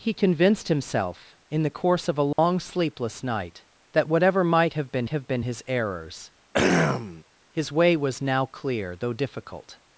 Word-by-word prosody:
He 225 -2 -1
convinced 190 +2 +3
himself, 130 - -3 0.2
in 155 +1 0
the 150 - +1
course 180 +4 0
of 175 - -1
a 145 - +3
long 160 +5 +2
sleepless 155 -10 -4
night, 105 -9 -6 0.3
that 155 -1 +2
whatever 185 +4 +4
might 165 -1 +4
have 150 -4 -5
been 125 -2 -2
have 150 -5 -4
been 130 -2 -2
his 120 -1 -6
errors, 105 -11 -5 1.2
his 155 -4 -4
way 170 +2 +5
was 140 -2 -3
now 135 -1 +1
clear, 115 - -6
though 120 +6 -4
difficult. 135 0 -8
145 Hz, 160 wpm, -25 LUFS, 125-165 Hz, 1.2 s, way